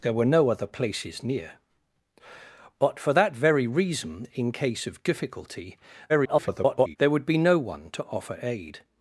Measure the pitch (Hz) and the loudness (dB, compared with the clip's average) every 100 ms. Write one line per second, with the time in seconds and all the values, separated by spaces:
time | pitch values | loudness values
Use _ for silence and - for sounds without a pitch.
0 | 120 113 117 165 135 107 101 - 120 - | 0 2 4 6 4 0 -4 -4 -4 -4
1 | - - 117 131 80 - _ _ _ _ | -10 -8 -6 -6 -8 -18 _ _ _ _
2 | _ _ - - - - - _ 139 - | _ _ -20 -20 -20 -20 -20 _ 0 0
3 | - 147 208 123 151 147 120 135 190 147 | 2 2 2 2 2 4 2 0 0 -4
4 | 80 85 - - 120 - 135 113 - 90 | -8 -12 -10 -4 -4 -2 -4 -4 -8 -6
5 | - 160 135 - - - 87 - - - | -4 -4 -6 -10 -14 -14 -14 -18 -20 -20
6 | - 151 135 151 - 95 131 123 131 - | 0 2 4 2 0 0 0 2 0 4
7 | 143 147 131 160 170 175 113 76 80 - | 2 4 2 4 4 4 0 -10 -12 -12
8 | - 101 - - 123 117 78 - _ _ | -6 -8 -8 -8 -6 -6 -10 -18 _ _